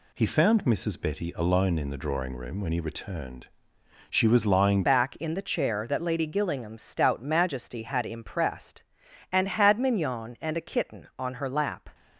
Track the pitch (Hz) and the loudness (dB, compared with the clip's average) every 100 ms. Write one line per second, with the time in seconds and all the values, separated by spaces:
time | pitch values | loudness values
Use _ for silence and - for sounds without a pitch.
0 | _ - 110 - 180 226 - 107 110 - | _ -2 2 4 4 4 2 0 0 -2
1 | 78 71 85 - 87 90 95 82 71 69 | -4 -2 -6 0 4 4 4 0 -2 -4
2 | 73 69 65 64 62 90 90 82 78 - | -2 -2 -4 -6 -6 -4 -2 -2 -2 -6
3 | - 87 65 64 - _ _ _ _ - | -8 -6 -6 -10 -16 _ _ _ _ -20
4 | - - 110 117 104 95 98 101 95 127 | -6 2 6 6 6 4 6 4 4 2
5 | 131 - 160 170 - - 135 107 120 143 | 2 -4 -6 -4 -4 0 0 -2 -2 -2
6 | 170 165 156 180 202 139 110 113 - - | 0 -2 0 0 0 -2 -6 -6 -6 2
7 | 139 - 135 156 180 131 - 117 107 131 | 2 2 0 0 0 -2 -4 -6 -4 -4
8 | 104 117 113 175 151 80 - - _ _ | -4 -8 -6 0 0 -2 -14 -14 _ _
9 | _ - - 185 190 190 202 208 262 220 | _ -20 -4 -2 -2 4 4 4 2 2
10 | 143 120 113 120 156 160 - 247 - 101 | 0 -2 -8 -6 -4 -4 -2 -4 -4 -10
11 | 78 - 127 123 135 135 139 90 - _ | -16 -8 -6 -4 -4 -2 -2 -6 -16 _
12 | _ | _